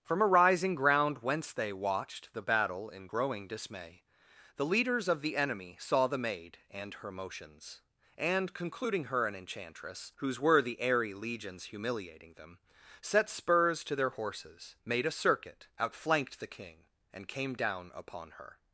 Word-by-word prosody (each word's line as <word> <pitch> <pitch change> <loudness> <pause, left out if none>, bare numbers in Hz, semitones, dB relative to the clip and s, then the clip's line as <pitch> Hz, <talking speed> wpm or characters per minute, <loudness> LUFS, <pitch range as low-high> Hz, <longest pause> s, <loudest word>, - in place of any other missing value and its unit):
From 165 +3 -1
a 215 - +7
rising 185 0 +7
ground 145 -1 +4
whence 140 +6 -2
they 105 - -3
watched 95 0 -4
the - - -7
battle - - +1
in 95 0 -15
growing 100 +1 -3
dismay, 90 -5 -10 0.5
the 140 - -1
leaders 235 +2 +2
of 165 -3 +3
the 155 0 -3
enemy 95 -11 -2
saw 130 0 +3
the 140 - -2
maid 85 -9 -5
and 100 0 -10
her 100 - -11
motions, 90 -5 -12 0.4
and, 185 +4 +1
concluding 175 - -3
her 125 -2 +1
an 100 - -6
enchantress, 90 -1 -11
whose 130 -3 -4
were 155 0 +7
the 120 -2 -6
airy 120 -5 +2
legions 105 -4 -8
humiliating 100 -8 -7
them, 85 +4 -20 0.4
set 215 +1 +3
spurs 170 -4 +3
to 145 - -4
their 130 -2 +2
horses, 105 -4 -9
made 120 +3 0
a 160 - +1
circuit, - - 0
outflanked - - 0
the - - -8
king, 80 +1 -16 0.3
and 95 0 -14
came 135 -1 -4
down 90 -6 -3
upon - - -13
her. - - -17
125 Hz, 165 wpm, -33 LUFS, 95-160 Hz, 0.5 s, a